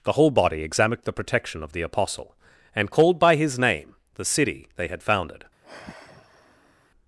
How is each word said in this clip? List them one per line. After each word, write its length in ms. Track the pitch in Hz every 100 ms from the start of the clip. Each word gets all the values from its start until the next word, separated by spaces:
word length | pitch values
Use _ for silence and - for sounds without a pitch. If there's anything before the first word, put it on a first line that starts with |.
The 100 | 104
whole 180 | 117 156
body 320 | 110 87 78
examined 380 | 78 - 110 117
the 100 | -
protection 500 | 104 104 123 - 82
of 100 | 78
the 80 | 87
apostle, 540 | 82 - 98 - - _ _ _ _
and 160 | 107 101
called 300 | - 165 170
by 160 | 170
his 240 | 156 156 123
name 360 | 123 80 - _ _
the 100 | -
city 440 | 95 - 131 69 67
they 120 | - 87
had 160 | 90
founded. 420 | - 101 82 - - _ _ - - - - - _ _ _ _ _ _ _ _